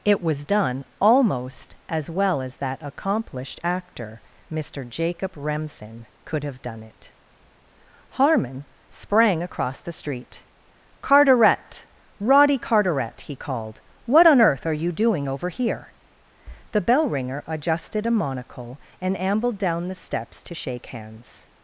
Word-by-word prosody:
It 205 -1 +4
was 155 -4 -2
done 145 -8 0 0.2
almost 195 - +2
as 160 -2 -3
well 185 -3 +1
as 130 0 -6
that 135 -1 -4
accomplished 145 - -5
actor, 170 -11 -5 0.3
Mister 155 -3 -5
Jacob 170 +9 -4
Remsen, 145 -7 -5 0.2
could 155 -2 -3
have 135 -3 -7
done 115 -2 -9
it. 110 0 -18 1.0
Harmon 235 - +2 0.2
sprang 205 -5 +3
across 140 -6 -4
the 170 - -8
street. 135 -6 -7 0.6
"Carteret! 270 -5 +5 0.3
Roddy 280 +5 +6
Carteret!" 185 - 0
he 145 - -9
called. 115 -6 -7 0.2
"What 315 +8 +7
on 285 -7 +8
earth 155 - +4
are 155 -1 -1
you 170 +1 0
doing 175 -7 0
over 135 +7 -3
here?" 235 +7 -4 0.8
The 210 - +3
bell 265 +6 +3
ringer 135 - -4
adjusted 160 +7 -2
a 230 - 0
monocle 130 - -4 0.2
and 185 +1 -1
ambled 205 +4 0
down 175 -3 -1
the 185 - -5
steps 185 - -4
to 170 - -9
shake 125 -6 -6
hands. 110 0 -10
160 Hz, 135 wpm, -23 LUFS, 130-210 Hz, 1.0 s, on